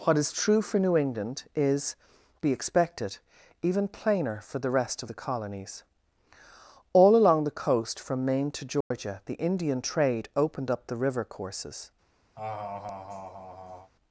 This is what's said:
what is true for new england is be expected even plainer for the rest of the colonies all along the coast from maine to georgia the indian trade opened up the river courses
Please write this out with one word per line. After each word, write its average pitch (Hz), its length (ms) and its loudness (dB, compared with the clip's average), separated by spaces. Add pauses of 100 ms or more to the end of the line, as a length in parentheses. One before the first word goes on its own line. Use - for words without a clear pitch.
what 156 120 4
is 147 140 0
true 214 320 2
for - 160 0
new 185 180 4
england 127 460 -2 (120)
is 143 400 0 (460)
be 147 100 2
expected - 680 -2 (420)
even 190 260 0
plainer 156 540 -2
for - 160 -10
the 127 120 -2
rest 127 320 0
of 113 60 -10
the 110 80 -10
colonies 101 720 -6 (1080)
all 196 240 10
along 170 280 6
the 147 80 0
coast - 480 0
from 131 260 -4
maine 135 240 0
to 143 160 -10
georgia 120 600 -4
the 123 100 -6
indian 165 440 -2
trade 123 560 0
opened 143 360 0
up - 160 -4
the 123 80 -4
river 127 280 -2
courses - 680 -12 (2250)